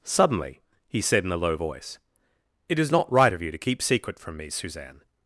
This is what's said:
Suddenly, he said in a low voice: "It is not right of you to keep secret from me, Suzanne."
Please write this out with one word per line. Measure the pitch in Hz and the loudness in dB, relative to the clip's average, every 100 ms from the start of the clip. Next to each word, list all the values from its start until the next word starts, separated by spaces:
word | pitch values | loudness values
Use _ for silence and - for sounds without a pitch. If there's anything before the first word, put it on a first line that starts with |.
Suddenly, | - - 185 104 67 67 _ _ _ | -2 2 4 2 -4 -12 _ _ _
he | 113 | -4
said | - 110 | 2 2
in | 90 | 2
a | 87 | -2
low | 85 80 | 0 0
voice: | 82 65 - - _ _ _ _ _ _ _ | -4 -8 -16 -18 _ _ _ _ _ _ _
"It | 156 | -2
is | 151 | 2
not | 160 - | 2 4
right | 127 131 | 6 6
of | 90 | 4
you | 82 | -6
to | 80 | -4
keep | - 127 | -4 -2
secret | - 123 - 85 | 0 0 -2 -12
from | - 78 | -14 -12
me, | 76 | -10
Suzanne." | - 87 80 67 69 _ _ | -10 -10 -12 -16 -20 _ _